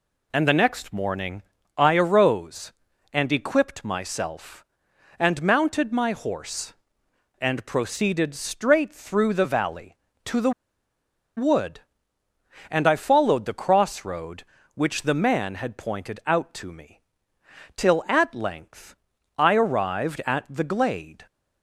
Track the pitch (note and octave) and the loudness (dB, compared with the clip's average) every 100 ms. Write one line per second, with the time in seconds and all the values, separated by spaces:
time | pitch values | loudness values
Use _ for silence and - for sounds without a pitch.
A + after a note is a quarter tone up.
0 | _ _ _ C3+ D3+ D3 - - - G2+ | _ _ _ 0 2 4 2 0 -10 -6
1 | G2 F#2+ F#2 F#2+ _ _ _ - D3 E3+ | -4 -4 -6 -8 _ _ _ 2 4 4
2 | F3 G#3 F#3+ G#2 E2 - - _ _ _ | 4 6 6 2 -6 -16 -18 _ _ _
3 | _ D3 C#3 C#3+ - C4+ C4+ - G#2+ F#2 | _ -2 0 -2 0 0 0 -4 -6 -6
4 | F#2+ - E2+ D#2+ - - _ _ _ _ | -6 -6 -6 -6 -18 -20 _ _ _ _
5 | _ - E3+ D3+ E3+ B3+ D#4 D4+ B3 A#3+ | _ -2 0 2 2 2 2 -2 -2 -2
6 | A#3 G#3 A#2+ E2+ - - - _ _ _ | -2 -4 -6 -8 -8 -12 -12 _ _ _
7 | _ _ _ _ C3 B2+ - C3 A#2 - | _ _ _ _ -2 -2 -2 -2 -2 -2
8 | G#3 E3+ D#3 C#3+ - - A#3 D#4 D4 - | -2 0 -2 -4 -10 -6 2 2 2 -10
9 | - G3 A3 F#3 F3 B2 F#2 E2+ F#2+ _ | -2 0 2 2 2 2 0 -6 -16 _
10 | _ _ - A#3+ A#3+ B3 _ _ _ _ | _ _ -4 0 0 -2 _ _ _ _
11 | _ _ _ - C#4 C#4 F2+ E2 _ _ | _ _ _ -4 2 2 0 -10 _ _
12 | _ _ _ _ _ - - D#3 D#3 D#3 | _ _ _ _ _ -20 -4 2 2 2
13 | - C#4+ C#4 C3+ A2 G#2 - F#3+ G3 - | 4 4 6 2 0 -6 2 2 2 -4
14 | G2+ F2 E2 F2 - _ _ - D3+ - | -8 -8 -8 -14 -20 _ _ -4 -2 0
15 | D3 D3 A#3 G3+ F#2+ F#2+ B2+ G#2 - G2+ | 0 2 2 0 -2 -6 -10 -8 -6 -6
16 | F#2+ G#2+ - E3+ - - F#2 E2 D2+ _ | -8 -8 -2 -2 -2 -14 -14 -16 -20 _
17 | _ _ _ _ _ - - - F#3+ D#3+ | _ _ _ _ _ -20 -20 0 2 2
18 | - C4+ E4+ B2 G#2+ E2 - - - _ | 2 0 0 -2 -6 -6 -18 -20 -20 _
19 | _ _ _ - D#3+ G#3+ A3 A#2+ F#2+ F#2+ | _ _ _ 0 2 4 2 0 0 -2
20 | D3 D#3 - C3+ - C#3 D3+ G3+ B3+ G2 | -4 -4 -4 -4 -4 -6 -4 0 0 -2
21 | D#2+ D#2 - _ _ _ | -10 -20 -20 _ _ _